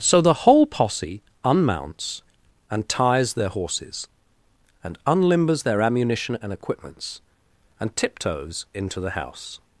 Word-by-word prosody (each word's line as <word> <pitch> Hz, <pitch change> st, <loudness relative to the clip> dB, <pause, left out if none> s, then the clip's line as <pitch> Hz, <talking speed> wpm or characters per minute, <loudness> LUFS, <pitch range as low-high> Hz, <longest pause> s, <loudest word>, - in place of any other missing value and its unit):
"So 180 Hz, -, +7 dB
the 170 Hz, -1 st, +6 dB
whole 265 Hz, -, +7 dB
posse 105 Hz, -, -3 dB, 0.2 s
unmounts -, -, 0 dB, 0.5 s
and 105 Hz, 0 st, -4 dB
ties 125 Hz, -2 st, +2 dB
their -, -, -1 dB
horses, -, -, -6 dB, 0.8 s
and -, -, -11 dB
unlimbers 170 Hz, -5 st, +3 dB
their 115 Hz, -5 st, 0 dB
ammunition 120 Hz, 0 st, 0 dB
and 105 Hz, -, -9 dB
equipments, 95 Hz, -, -9 dB, 0.6 s
and -, -, -6 dB
tiptoes 80 Hz, +2 st, -4 dB
into 95 Hz, -1 st, -6 dB
the 95 Hz, 0 st, -5 dB
house. 70 Hz, -9 st, -9 dB
120 Hz, 120 wpm, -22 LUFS, 100-160 Hz, 0.8 s, So